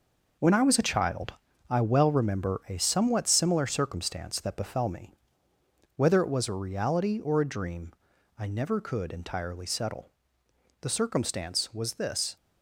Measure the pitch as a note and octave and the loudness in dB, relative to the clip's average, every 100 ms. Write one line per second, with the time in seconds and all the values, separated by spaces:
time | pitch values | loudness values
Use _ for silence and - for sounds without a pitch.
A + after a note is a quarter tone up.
0 | _ _ _ _ D#3 G#3 C4+ B3 - A2 | _ _ _ _ 4 6 4 4 2 2
1 | F2 G2 G2+ - _ _ _ B2 A2+ C3 | 0 -2 -8 -10 _ _ _ 2 4 6
2 | D3+ D3 A2 G2 F#2+ F#2+ - F#2 - F#3 | 6 4 2 0 -2 -2 -6 -2 0 2
3 | A#3+ A3+ - - E3+ E3+ C3+ - C#3 F2 | 2 2 2 2 4 2 0 0 -2 -2
4 | - E2+ E2+ - - - - B2+ A#2 F2 | -6 -6 -8 -6 -6 -6 -4 -2 -2 -4
5 | - _ _ _ _ _ _ _ _ - | -12 _ _ _ _ _ _ _ _ 2
6 | D3 F#3+ E3 C3+ A#2 F#2+ F#2+ F#2+ A2+ E3+ | 4 4 2 0 -2 -4 -4 -2 0 0
7 | G3+ G#3+ D3 D3+ D3 G#2 F2+ E2+ E2 _ | 0 -2 0 0 0 -2 -4 -6 -10 _
8 | _ _ _ - G2+ G2+ C#3 A3 - A#2 | _ _ _ -8 -4 -4 -2 -4 -2 -4
9 | E2+ E2+ E2+ F#2 F2 F2 F2+ - A2 - | -4 -8 -6 -6 -6 -8 -8 -4 -4 -6
10 | - _ _ _ _ _ _ _ B2 - | -14 _ _ _ _ _ _ _ -4 -2
11 | A3+ C#3 A#2+ - E2+ F#2+ - A2 A2+ - | 0 0 -2 -4 -4 -4 -4 -6 -6 -4
12 | F#3 - - - _ _ | -4 -4 -6 -8 _ _